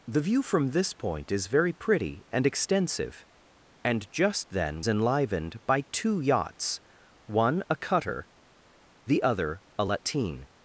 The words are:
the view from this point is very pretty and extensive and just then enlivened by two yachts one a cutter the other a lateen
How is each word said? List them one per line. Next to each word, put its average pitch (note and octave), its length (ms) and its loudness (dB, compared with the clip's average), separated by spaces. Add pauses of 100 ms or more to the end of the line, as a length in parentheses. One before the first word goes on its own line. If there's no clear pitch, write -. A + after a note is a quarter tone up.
the B2 140 2
view A3 200 2
from D3+ 280 2
this E3+ 240 0
point D#2+ 380 -4
is G2 140 0
very D#3 280 2
pretty G2 580 -2
and B2+ 160 2
extensive - 800 0 (580)
and A2+ 240 0
just G3 400 0
then D#2+ 360 -2
enlivened A2 800 0
by C3+ 260 0
two G#3+ 280 -2
yachts - 640 0 (440)
one A#2 440 2
a D#3 60 2
cutter - 520 -2 (760)
the C#3 180 2
other F#2 400 0 (160)
a G#2 60 2
lateen F#2+ 640 -2 (160)